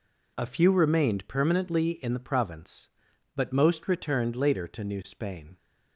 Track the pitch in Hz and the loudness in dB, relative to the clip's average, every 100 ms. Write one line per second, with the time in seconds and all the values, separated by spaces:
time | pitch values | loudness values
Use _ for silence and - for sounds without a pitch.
0 | _ _ _ - 120 - 180 190 156 165 | _ _ _ -8 -8 4 4 6 4 4
1 | 135 101 - 135 147 175 175 165 165 170 | 2 0 -2 0 2 0 0 0 0 -2
2 | 123 123 127 135 98 80 82 - - _ | -4 -4 -2 -2 -2 -6 -12 -16 -18 _
3 | _ _ _ - 131 131 156 170 - 180 | _ _ _ -6 -2 4 4 4 -2 -2
4 | - 135 120 120 143 92 87 - 101 101 | 0 0 0 0 0 0 -4 -6 -6 -6
5 | - - 104 90 76 90 _ _ _ | -8 -8 -8 -8 -14 -20 _ _ _